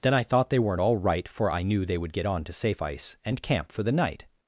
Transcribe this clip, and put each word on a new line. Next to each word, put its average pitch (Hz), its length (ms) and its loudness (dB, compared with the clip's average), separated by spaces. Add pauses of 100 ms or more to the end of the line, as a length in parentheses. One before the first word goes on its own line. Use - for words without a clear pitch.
Then 131 120 4
I 127 100 2
thought 127 260 2
they 131 100 2
weren't 101 220 2
all 110 180 4
right, 90 300 0
for 101 240 -2
I 87 120 -2
knew 98 220 2
they 90 120 -2
would 85 160 -4
get 90 120 -2
on 90 200 -2
to 73 80 -10
safe - 280 -2
ice 76 440 -4
and 117 180 -4
camp 110 280 -2
for 110 120 -6
the 107 80 0
night. 143 340 -2 (220)